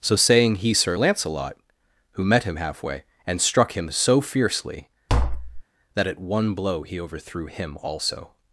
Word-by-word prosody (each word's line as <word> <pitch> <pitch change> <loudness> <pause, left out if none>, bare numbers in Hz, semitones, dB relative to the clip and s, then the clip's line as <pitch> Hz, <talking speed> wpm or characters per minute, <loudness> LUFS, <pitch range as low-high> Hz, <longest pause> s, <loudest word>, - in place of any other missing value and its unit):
So 110 - +3
saying 120 +1 +7
he 110 +4 0
Sir 90 -3 +4
Lancelot, 80 - 0 0.5
who 95 - -5
met 120 +5 +4
him 90 -6 -5
halfway 80 -3 -7 0.2
and - - -2
struck - - +4
him 85 -2 -6
so 130 +3 +4
fiercely, 135 -2 -2 1.1
that - - +1
at - - -5
one 105 +3 -2
blow 95 -1 -3
he 90 -1 -9
overthrew 80 0 -10
him 75 -3 -10
also. - - -5
95 Hz, 155 wpm, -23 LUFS, 85-115 Hz, 1.1 s, saying